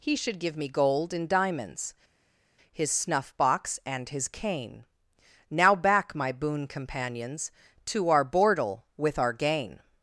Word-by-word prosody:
He 300 -1 +1
should 235 -8 -3
give 170 -2 -4
me 145 -2 -4
gold 140 +4 +1
and 170 -2 -4
diamonds, 185 - -1 0.8
his - - -1
snuff - - 0
box - - +2
and 130 -2 -5
his 140 -3 -2
cane 170 - -7 0.6
"Now 180 +5 +8
back, 195 -1 +3
my 135 -4 -2
boon 145 +2 -4
companions, 130 +1 -6 0.4
to 195 -7 0
our 145 -3 +7
bordel 160 - +2
with 150 0 -1
our 120 -2 +2
gain!" 150 -2 -2
150 Hz, 145 wpm, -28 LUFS, 130-180 Hz, 0.8 s, Now